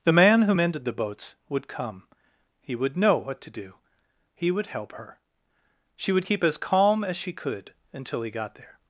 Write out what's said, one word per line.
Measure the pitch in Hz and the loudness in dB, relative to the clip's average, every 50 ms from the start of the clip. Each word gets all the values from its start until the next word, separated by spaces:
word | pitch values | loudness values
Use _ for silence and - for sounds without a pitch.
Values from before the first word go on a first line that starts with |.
| _ | _
The | 170 | 4
man | 160 170 180 202 220 226 | 6 8 8 8 8 6
who | 220 202 | 4 4
mended | 202 170 170 175 160 147 123 | 4 2 2 0 -2 -2 -6
the | 123 | -6
boats | 110 - 113 104 104 - - - - _ _ _ | -2 -2 -4 -4 -4 -10 -12 -14 -14 _ _ _
would | 143 139 - | -4 -4 -4
come. | - - - 127 113 98 92 _ _ _ _ _ _ _ _ _ _ _ _ | -4 -8 -8 -8 -8 -8 -12 _ _ _ _ _ _ _ _ _ _ _ _
He | _ - 123 | _ -8 -4
would | 117 131 135 139 | -2 -2 -2 0
know | 175 202 220 175 | 2 2 2 2
what | 117 104 131 135 - | 2 0 -6 -10 -10
to | - - | -12 -12
do. | - 110 98 95 92 _ _ _ _ _ _ _ _ _ _ _ _ | -12 -12 -12 -12 -16 _ _ _ _ _ _ _ _ _ _ _ _
He | _ 170 175 | _ -2 -2
would | 180 202 202 | -2 -2 -6
help | - - 117 107 - | -6 -8 -10 -10 -8
her. | - - 120 107 - _ _ _ _ _ _ _ _ _ _ _ _ _ _ _ _ | -14 -16 -16 -16 -18 _ _ _ _ _ _ _ _ _ _ _ _ _ _ _ _
She | - - - | -6 -2 0
would | 190 185 180 | 0 0 2
keep | - 208 185 170 | 0 -2 2 2
as | 160 151 | 0 0
calm | - - - 190 190 196 208 214 214 208 | -2 -2 0 2 4 4 4 4 2 -2
as | 185 180 | -4 -6
she | - - 185 | -6 -8 -8
could | 175 - - 143 113 98 95 - _ _ _ _ - | -10 -6 -6 -6 -6 -6 -10 -16 _ _ _ _ -14
until | 139 131 - - 123 | -10 -8 -6 -4 -4
he | 113 113 | -4 -6
got | 104 113 107 104 _ | -6 -6 -8 -8 _
there. | - 117 - - _ _ | -18 -20 -20 -20 _ _